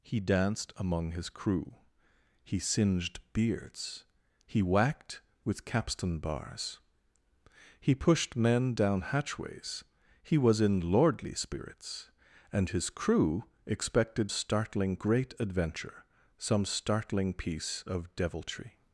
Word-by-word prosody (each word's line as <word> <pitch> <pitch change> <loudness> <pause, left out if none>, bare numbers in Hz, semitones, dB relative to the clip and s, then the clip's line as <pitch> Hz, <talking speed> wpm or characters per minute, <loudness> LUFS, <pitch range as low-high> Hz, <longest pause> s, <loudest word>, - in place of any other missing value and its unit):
He 120 - -2
danced 95 +2 +1
among 85 -4 -2
his 85 0 -6
crew; - - -2 0.7
he - - -3
singed 90 -4 +1
beards; 110 -2 -2 0.4
he 105 - +2
whacked 105 +11 +2 0.2
with - - -2
capstan 85 -3 -2
bars; 75 -3 -6 1.0
he 140 - +4
pushed 165 +4 +3
men 120 +2 +4
down 100 -4 +2
hatchways; 140 +8 -4 0.4
he 160 - +3
was 115 -6 +6
in 100 -3 +5
lordly 85 0 +4
spirits, - - -7 0.4
and 95 -3 +1
his - - 0
crew - - +2 0.2
expected 115 -2 +1
startling 100 -3 0
great 115 +7 +1
adventure, 95 -8 -3 0.3
some 100 -2 +2
startling 100 -2 0
piece 80 -4 -4
of 90 -1 -6
deviltry. 85 -3 -5
100 Hz, 110 wpm, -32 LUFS, 90-115 Hz, 1.0 s, was